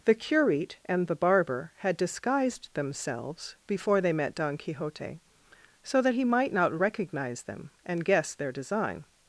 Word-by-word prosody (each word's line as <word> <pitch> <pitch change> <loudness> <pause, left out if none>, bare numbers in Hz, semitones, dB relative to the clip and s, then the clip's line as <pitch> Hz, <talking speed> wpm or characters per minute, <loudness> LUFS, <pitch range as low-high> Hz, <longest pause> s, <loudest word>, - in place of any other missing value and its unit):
The 225 - +7
curate 220 - +2
and 180 -1 0
the 170 - -1
barber 170 -6 +2
had 185 -3 0
disguised 245 +9 -1
themselves 140 0 -6
before 200 0 +2
they 180 -3 +2
met 150 -3 -2
Don 150 -2 -2
Quixote 155 0 -8 0.6
so 265 - +3
that 260 -1 +3
he 265 - +1
might 250 +2 +3
not 170 -2 +2
recognize 160 - -2
them 155 - -12 0.2
and 170 -2 -3
guess 160 -3 +3
their 140 -2 -5
design. 140 - -3
175 Hz, 155 wpm, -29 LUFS, 150-215 Hz, 0.6 s, The